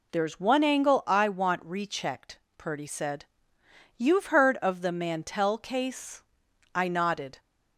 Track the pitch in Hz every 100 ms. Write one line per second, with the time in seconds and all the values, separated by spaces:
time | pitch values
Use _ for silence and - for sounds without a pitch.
0 | _ 170 160 - 190 285 294 285 277 262
1 | - 196 214 185 185 175 165 190 202 -
2 | 156 127 - - _ _ 170 143 147 -
3 | 151 147 - _ _ _ _ - _ _
4 | 247 381 - 311 269 254 185 180 180 175
5 | 170 165 160 - 202 220 - 254 254 -
6 | - - _ _ _ _ _ 180 185 175
7 | 170 165 139 - _ _ _